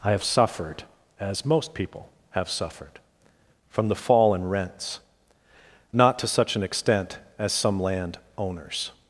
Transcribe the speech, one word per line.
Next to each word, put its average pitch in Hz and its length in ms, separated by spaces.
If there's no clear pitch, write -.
I 104 80
have 101 120
suffered, - 600
as 98 260
most 156 280
people - 360
have 92 180
suffered, - 500
from 110 180
the 104 80
fall 113 380
in 90 160
rents, 95 500
not 127 260
to 117 80
such - 280
an 101 80
extent 98 540
as 104 140
some 101 280
land 92 380
owners. 90 560